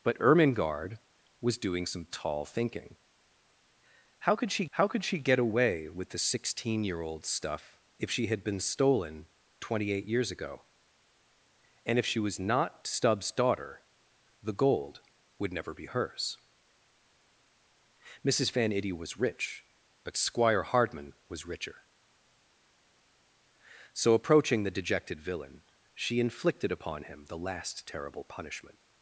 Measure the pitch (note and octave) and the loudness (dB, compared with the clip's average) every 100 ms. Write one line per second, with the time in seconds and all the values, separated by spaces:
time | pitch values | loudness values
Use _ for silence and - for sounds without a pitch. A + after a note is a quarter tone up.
0 | - - A#2+ D#3+ D3+ A2 D#2+ D2+ F2+ A2 | 0 4 8 8 8 4 0 -2 -6 -10
1 | _ _ _ _ A#2+ A#2 G2 F2 F2+ F2+ | _ _ _ _ -2 0 -2 -2 -4 -6
2 | E2 - E2+ D2 D2 - A#2+ - - - | -10 -6 -4 -4 -4 -2 -2 -4 -14 -20
3 | _ _ _ _ _ _ _ _ _ - | _ _ _ _ _ _ _ _ _ -20
4 | _ _ - G#3+ G#3+ - E3 - G3+ A3+ | _ _ 0 2 0 -2 -2 2 2 0
5 | - F3 C3+ B2+ A#2 A2 B2 E2+ D#2 E2+ | -2 -2 4 4 4 4 2 0 -6 -8
6 | F#2 - - - - - A#2 A2 G#2 E2+ | -6 -2 -2 -2 -4 -6 -2 0 0 -2
7 | D#2+ D#2+ - - D#2 D#2 - _ _ _ | -4 -6 -6 -4 -4 -6 -10 _ _ _
8 | - - G#2+ G#2+ G#2 G2 - - C3+ B2+ | -4 -2 0 0 0 -2 -4 4 6 6
9 | D#2+ D#2 D#2 _ _ _ - A2 G#2 G2 | 0 -10 -16 _ _ _ -4 -2 0 -2
10 | F#2 A#2 G#2+ F2 C#2+ C#2 _ _ _ _ | 0 -2 -2 -6 -10 -10 _ _ _ _
11 | _ _ _ _ _ _ _ _ - A#2+ | _ _ _ _ _ _ _ _ 0 0
12 | - A#2 G#2 F#2+ F#2+ B2 F3 - - - | 2 -2 -2 -2 0 2 0 -6 -8 2
13 | A#2+ G#2+ - - B2+ G#2 C#2+ C#2 _ _ | 2 2 -2 0 2 0 -4 -16 _ _
14 | _ _ _ _ G#2 G2 C#3 G2 C#2+ - | _ _ _ _ -8 2 2 2 -2 -14
15 | _ _ _ _ G2 F2 D#2+ D#2 D#2 B2 | _ _ _ _ -4 -4 -8 -10 -6 -4
16 | E2 - - - _ _ _ _ _ _ | -4 -4 -8 -10 _ _ _ _ _ _
17 | _ _ _ _ _ _ _ _ _ _ | _ _ _ _ _ _ _ _ _ _
18 | - - C#3 - C3 B2+ A2 G2+ G2 E2+ | -20 -4 0 2 0 2 2 2 -2 -4
19 | E2 - A2+ - - - _ _ _ _ | -8 -2 -2 -2 -8 -8 _ _ _ _
20 | - - - B2 A#2 G#2 E2+ B2 A2+ D2 | -8 -4 -4 2 4 4 4 4 4 -2
21 | C#2+ - _ E2 E2+ E2 - - _ _ | -12 -18 _ -10 -8 -8 -8 -12 _ _
22 | _ _ _ _ _ _ _ _ _ _ | _ _ _ _ _ _ _ _ _ _
23 | _ _ _ _ _ _ - - - - | _ _ _ _ _ _ -20 -20 -14 0
24 | A#2 A2+ - D#3 - A2+ G2+ F#2 F2+ F#2+ | 4 4 6 4 6 0 0 -4 -2 -2
25 | - D#2 D#2+ F2 C#2 C#2 _ _ _ - | -2 -8 -6 -6 -8 -16 _ _ _ -10
26 | - A#2+ A#2+ - E3+ - G2 F2+ - D2+ | -4 0 0 0 -2 0 -2 -2 -4 -8
27 | - D2 D2 E2+ F2+ F2+ - - - D#2+ | -10 -16 -12 -8 -6 -6 -10 -12 -10 -8
28 | C#2+ D2 - - D#2 - C#2 - _ _ | -8 -10 -12 -12 -10 -12 -14 -20 _ _